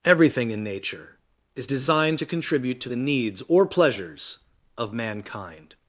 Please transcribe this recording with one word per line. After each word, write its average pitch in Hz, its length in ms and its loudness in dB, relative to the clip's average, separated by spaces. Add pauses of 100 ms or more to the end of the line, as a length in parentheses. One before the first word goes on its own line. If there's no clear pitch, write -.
Everything 156 460 4
in 107 140 -6
Nature 98 540 -8 (380)
is 127 120 -8
designed 156 540 2
to 160 80 -2
contribute 135 560 -2
to 123 80 -8
the 123 100 -6
needs 123 500 -2
or 185 180 6
pleasures 98 760 0 (380)
of 110 160 -6
Mankind. 104 840 -10 (120)